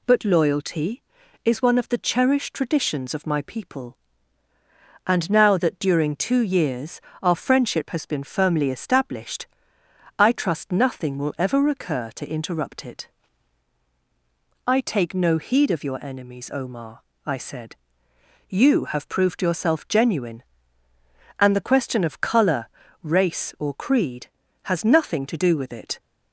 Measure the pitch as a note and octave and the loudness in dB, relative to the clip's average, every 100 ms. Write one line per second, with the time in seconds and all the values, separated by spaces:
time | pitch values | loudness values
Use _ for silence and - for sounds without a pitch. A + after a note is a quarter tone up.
0 | - B3 G#3 F3 D3+ C#3+ - D#3+ E3 A#3+ | 4 2 4 4 4 0 -4 -4 -4 -6
1 | _ _ _ _ - A#3 B3 A#3+ - A#3+ | _ _ _ _ -2 2 2 2 0 -4
2 | - B3 B3+ C#4 - - B3+ D4 - C#3+ | -2 0 2 0 -2 -6 0 0 0 -4
3 | B2+ D3 D#3+ D3 - A3+ - C#3 B2 - | -4 -6 -2 -4 -4 -10 -10 -12 -12 -16
4 | _ _ _ _ _ _ _ _ _ - | _ _ _ _ _ _ _ _ _ -12
5 | - F3+ E3+ G#3+ G#3 F#3+ F3 - F#3+ E3+ | -2 0 2 4 6 4 0 0 0 2
6 | D3+ D3 - B3 G#3+ F#3 D3 B2 D3 - | 2 -2 -2 0 2 2 0 -2 -8 -14
7 | - - F#3 F3 - C4 B3 E3 - D#3+ | -20 -2 0 0 2 2 2 -2 -4 -8
8 | - C#3+ C#3 - F#3+ E3 C#3 C3 - B3+ | -4 -6 -4 0 2 2 0 -2 0 0
9 | C4 A2+ - - - _ _ _ _ _ | 0 -10 -10 -12 -12 _ _ _ _ _
10 | - - G#3+ A#3 - D#3+ - F3+ B3+ - | -18 2 2 2 -4 -4 -2 0 0 0
11 | D3+ C#3 C#3+ - F3+ C#4 D4 C#4 - C#3+ | -6 -4 -6 -2 0 2 2 -2 -4 -4
12 | A2+ - - D#3 D#3 D#3+ B2 - B2+ A2+ | -4 -10 -6 -6 -4 -4 -6 -8 -14 -16
13 | - _ _ _ _ _ _ _ _ _ | -20 _ _ _ _ _ _ _ _ _
14 | _ _ _ _ _ _ - C4 - G#3+ | _ _ _ _ _ _ 0 0 0 0
15 | F3 F#3 F3 D#3+ - C4+ C#4+ E3+ C#3+ C3 | 0 2 2 0 0 2 2 0 -2 -6
16 | C#3 C3 B2 B2 A#2 C#3 B2+ A#2+ A2+ A2+ | -8 -12 -12 -14 -8 -8 -8 -10 -12 -16
17 | _ _ - C3+ - C3 A2+ - _ _ | _ _ -6 -6 -6 -12 -14 -18 _ _
18 | _ _ _ _ _ F#3 C4+ G3+ - D3 | _ _ _ _ _ 4 4 4 0 -6
19 | - - F#3 - F3 E3 F3 D#3+ - G#3 | -4 0 0 0 -2 0 0 -2 0 2
20 | A#3+ E3 A#2+ A2+ _ _ _ _ _ _ | 2 0 -6 -12 _ _ _ _ _ _
21 | _ _ - - G3+ G3 - C4 - A3 | _ _ -20 0 2 2 2 2 2 0
22 | E3 - - A#3 G3+ B2+ A2+ _ - _ | 0 -2 0 2 4 0 -4 _ -20 _
23 | D#3 F3 F#3+ - - - D3 - - C4 | 0 2 2 -2 -12 -6 -6 -6 0 0
24 | D3+ B2 - _ _ _ - F3 G#3+ D#4+ | 0 -4 -16 _ _ _ -6 -2 4 4
25 | - C#3+ C3+ D3+ F3+ D#3 C3 A#2 - - | 2 -4 -4 0 2 2 -2 -10 -10 -12
26 | _ _ _ | _ _ _